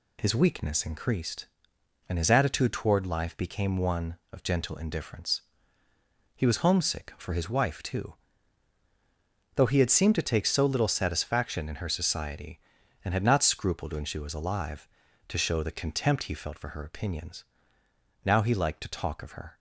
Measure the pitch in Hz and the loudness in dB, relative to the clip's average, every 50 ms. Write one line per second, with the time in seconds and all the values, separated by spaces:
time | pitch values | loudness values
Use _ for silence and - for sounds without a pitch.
0 | _ _ _ - - 104 - 113 170 175 - - - 76 76 - - 85 80 - | _ _ _ -2 -2 0 2 4 4 2 2 0 -4 -2 -2 -2 -4 -4 -8 -4
1 | - 123 113 87 80 - - - - _ _ _ _ _ _ _ _ _ _ _ | -2 -2 -2 -2 -4 -8 -10 -12 -14 _ _ _ _ _ _ _ _ _ _ _
2 | _ - 95 85 80 80 113 131 139 135 - - 131 117 - - - 110 104 98 | _ -2 -2 0 4 6 6 6 6 4 2 2 2 2 2 0 2 4 4 4
3 | 95 92 85 80 82 87 - - 92 - - - 101 98 95 95 90 90 87 85 | 2 0 -2 -2 -2 -4 -2 -4 -6 -4 -2 -2 0 0 2 2 2 2 0 0
4 | 85 82 82 _ _ _ - 90 _ - 87 85 80 - 80 - 80 80 78 80 | -2 -4 -6 _ _ _ -16 -8 _ 0 0 0 -2 -4 -8 -6 -6 -4 -4 -6
5 | - - - 80 87 - - - _ _ _ _ _ _ _ _ _ _ _ _ | -6 -8 -14 -12 -4 -4 -4 -4 _ _ _ _ _ _ _ _ _ _ _ _
6 | _ _ _ _ _ _ _ _ 135 123 113 - - 175 190 190 - - - - | _ _ _ _ _ _ _ _ 2 2 2 4 4 6 6 6 2 0 -4 -6
7 | - - - - - - 82 87 82 92 117 135 127 90 80 - - - - 113 | -10 -14 -18 -12 -6 -2 -2 -2 -2 0 0 0 0 0 -4 -8 -10 -6 -6 -6
8 | - - - _ _ _ _ _ _ _ _ _ _ _ _ _ _ _ _ _ | -6 -8 -14 _ _ _ _ _ _ _ _ _ _ _ _ _ _ _ _ _
9 | _ _ _ _ _ _ _ _ _ _ _ - 135 113 135 139 131 117 - - | _ _ _ _ _ _ _ _ _ _ _ 2 4 4 6 4 4 6 4 4
10 | 190 208 214 - - - 120 107 - - - - 139 139 131 120 113 101 - - | 4 4 4 2 0 2 0 2 2 2 2 2 2 2 4 2 2 2 2 0
11 | 98 87 85 - - - 117 120 120 - - - 76 76 76 - 90 80 - - | 0 0 0 -2 -2 0 -2 -2 -2 -2 -4 -6 -4 -6 -6 -6 -4 -6 -4 -2
12 | 85 - - 80 76 73 73 76 78 78 80 _ _ _ _ _ _ _ _ _ | -2 -2 -2 -2 -4 -6 -8 -8 -10 -14 -14 _ _ _ _ _ _ _ _ _
13 | _ 98 87 92 98 117 135 143 - - - - - 95 82 - - 80 80 76 | _ -2 0 2 4 4 4 6 4 2 0 2 0 0 0 0 -4 -6 -4 -4
14 | 76 - - 78 73 73 80 78 78 90 101 98 80 78 76 73 - _ _ _ | -4 -4 -6 -6 -6 -6 -6 -4 -4 -2 -2 -2 -4 -6 -8 -12 -14 _ _ _
15 | _ _ _ _ _ - - 98 - - 85 80 78 80 - - - 80 - - | _ _ _ _ _ -6 -4 -2 0 0 0 0 0 -2 -6 -4 -6 -4 -4 0
16 | - 143 143 - - - 80 - - 76 71 - - 76 - 76 76 76 - - | 0 0 0 0 -2 -6 -8 -6 -6 -10 -10 -8 -12 -10 -10 -10 -10 -10 -8 -6
17 | - 101 87 76 82 80 - - - _ _ _ _ _ _ _ _ _ _ _ | -4 -4 -4 -6 -8 -12 -14 -16 -20 _ _ _ _ _ _ _ _ _ _ _
18 | _ _ _ _ _ 98 101 110 104 117 117 98 87 78 78 _ - - - - | _ _ _ _ _ 2 2 4 4 2 2 2 0 -2 -2 _ -12 -12 -8 -4
19 | - 82 76 - - 76 - - - 82 - _ | -4 -4 -4 -4 -12 -14 -12 -14 -14 -14 -16 _